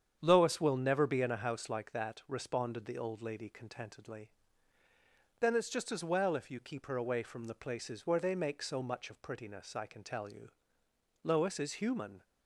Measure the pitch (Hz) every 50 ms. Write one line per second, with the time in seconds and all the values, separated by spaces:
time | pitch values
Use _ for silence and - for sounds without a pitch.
0 | _ _ _ _ - 156 180 180 170 156 - - 165 151 135 131 131 135 135 135
1 | 151 139 139 127 127 120 120 104 113 120 117 110 - - 120 110 107 - - 120
2 | 110 110 113 - - - 139 120 - - - 127 123 120 113 117 104 117 123 123
3 | 120 113 113 107 117 113 110 104 113 104 - - 120 107 - - 117 104 - -
4 | 104 - 110 107 107 - _ _ _ _ _ _ _ _ _ _ _ _ _ _
5 | _ _ _ _ _ _ _ _ 233 233 233 233 220 - - 254 - - 240 170
6 | 175 160 175 185 196 190 160 131 - - 127 120 _ - 151 135 - - 135 123
7 | 120 123 123 120 110 - - 127 117 113 120 _ - 135 120 113 - - 117 104
8 | - 170 170 165 175 185 190 185 160 147 147 - - - 147 131 127 123 123 -
9 | - - 110 _ - - 131 - 117 101 101 95 - - - 113 107 - - 110
10 | 101 - 131 113 104 104 107 110 117 123 _ _ _ _ _ _ _ _ _ _
11 | _ _ _ _ - 160 160 156 165 190 - - 143 143 - - 202 233 262 214
12 | 107 101 101 92 _ _ _ _ _